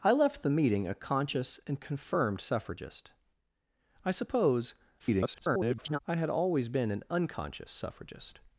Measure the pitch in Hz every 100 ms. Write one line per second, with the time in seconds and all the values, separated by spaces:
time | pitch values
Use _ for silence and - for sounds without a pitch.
0 | 196 269 285 - 143 147 139 101 92 98
1 | - 135 143 135 - - - 143 - 143
2 | - 185 117 98 - 117 - 87 69 -
3 | - _ _ _ _ _ _ _ _ _
4 | 185 185 - 247 170 123 120 - _ _
5 | - 98 - - 170 120 113 120 - 147
6 | - 170 160 - 185 160 117 131 113 101
7 | - 175 170 - 73 - - - - -
8 | - - - - -